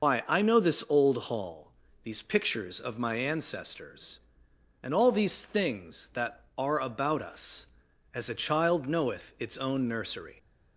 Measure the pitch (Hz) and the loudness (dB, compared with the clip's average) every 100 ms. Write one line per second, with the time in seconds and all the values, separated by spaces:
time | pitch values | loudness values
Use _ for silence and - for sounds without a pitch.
0 | 147 123 - 165 214 233 175 - - 147 | 4 2 2 2 6 6 6 2 4 6
1 | 139 120 - 113 92 78 - _ _ - | 6 4 -2 -4 -4 -10 -20 _ _ -16
2 | 117 107 - 208 - 117 92 - 123 113 | -6 -6 0 0 0 -4 -6 -8 -8 -4
3 | 120 113 135 156 - 95 85 - 73 - | -4 -2 -2 -2 -2 -4 -8 -10 -12 -14
4 | - - _ _ _ _ _ _ 131 165 | -14 -14 _ _ _ _ _ _ -2 4
5 | 247 208 208 - - 214 175 104 85 - | 4 4 2 2 0 -2 -2 -4 -6 -8
6 | - - 120 - _ - 135 147 131 110 | -6 -6 -6 -8 _ -4 -2 -2 -2 -2
7 | 143 156 90 - - - - _ _ _ | -2 -2 -4 -4 -4 -4 -10 _ _ _
8 | _ 123 113 113 - 151 170 170 131 165 | _ -6 -4 -2 0 2 4 2 0 0
9 | 135 95 - - 113 - 135 135 123 113 | 0 -2 -12 -10 -6 -4 -2 0 0 -2
10 | 101 - 80 - _ _ _ | -4 -8 -10 -18 _ _ _